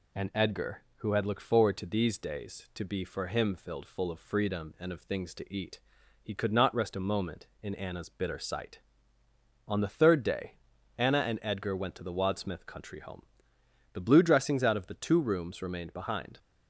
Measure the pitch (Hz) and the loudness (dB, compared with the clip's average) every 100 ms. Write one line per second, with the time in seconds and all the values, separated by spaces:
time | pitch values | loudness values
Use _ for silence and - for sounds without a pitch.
0 | _ 98 98 107 110 92 58 - _ _ | _ -6 -4 0 0 0 -6 -8 _ _
1 | 107 104 98 98 - 117 107 95 87 107 | 0 2 0 -6 4 6 6 2 -4 0
2 | 117 104 80 73 57 - - - 92 98 | 0 -2 -6 -8 -8 -16 -16 -10 -4 -4
3 | 90 - 110 117 110 90 - 76 69 - | -4 -6 -2 0 0 -2 -8 -10 -10 -4
4 | 90 82 - 104 104 90 80 - 90 85 | -4 -4 -2 0 0 -2 -8 -10 -8 -8
5 | _ 98 87 - - 98 90 - _ _ | _ -4 -4 -10 -8 -6 -8 -14 _ _
6 | _ _ - 101 113 113 131 117 104 98 | _ _ -10 -4 0 4 2 2 -4 -4
7 | 95 104 90 85 - _ 104 98 95 90 | -2 -2 -4 -8 -18 _ -10 -6 -6 -8
8 | 82 _ 87 76 - 73 - - _ _ | -10 _ -6 -4 -6 -8 -10 -18 _ _
9 | _ _ _ _ _ _ - 104 101 - | _ _ _ _ _ _ -2 0 0 6
10 | 156 156 104 73 - - _ _ _ - | 6 6 2 -4 -8 -16 _ _ _ -2
11 | 123 143 107 110 107 98 101 95 92 - | 2 2 0 -4 -4 -4 -2 -2 -4 -6
12 | 85 87 95 95 - 85 - 78 - 78 | -6 0 0 0 -6 -8 -10 -14 -14 -14
13 | - - _ _ _ _ _ _ _ - | -14 -16 _ _ _ _ _ _ _ -8
14 | 90 151 165 143 - 139 123 104 92 - | 8 8 10 4 4 2 2 2 -4 -12
15 | - 170 131 95 85 - 92 90 85 - | 2 2 4 -2 -2 -8 -6 -6 -8 -8
16 | 95 104 - - _ _ | -6 -6 -8 -18 _ _